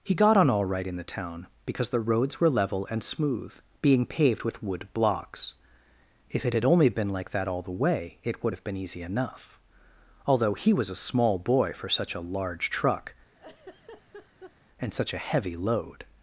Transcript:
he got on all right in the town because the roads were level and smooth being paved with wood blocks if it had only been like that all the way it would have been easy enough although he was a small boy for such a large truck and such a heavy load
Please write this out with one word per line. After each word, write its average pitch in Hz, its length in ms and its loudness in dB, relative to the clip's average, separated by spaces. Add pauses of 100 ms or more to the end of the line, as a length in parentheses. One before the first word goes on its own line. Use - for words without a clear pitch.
he 196 120 -2
got 214 220 6
on 170 120 6
all 101 160 2
right 95 220 -2
in 90 80 -6
the 87 80 -8
town 87 440 -10 (180)
because 123 240 -2
the 123 100 0
roads 113 400 0
were 165 100 4
level 98 400 0
and 113 140 -2
smooth 123 500 -2 (280)
being 131 240 6
paved 131 380 2
with - 200 -6
wood 95 300 -4
blocks - 600 0 (760)
if - 160 -4
it 120 80 0
had 113 120 0
only 151 240 6
been 101 200 -2
like 95 220 -6
that 95 160 -2
all 90 140 -4
the 92 100 -8
way 101 520 -2
it 117 200 -6
would 113 100 0
have - 120 -10
been 98 140 -6
easy 90 260 -8
enough 104 560 -6 (680)
although 117 280 4
he 214 200 2
was 131 160 0
a 92 60 -6
small 117 420 4
boy 104 360 0
for - 160 -10
such - 260 -2
a 90 60 -6
large 90 480 -4
truck - 460 -2 (1600)
and 117 140 -4
such - 180 0
a 87 120 -8
heavy 98 320 -2
load 90 500 -4 (180)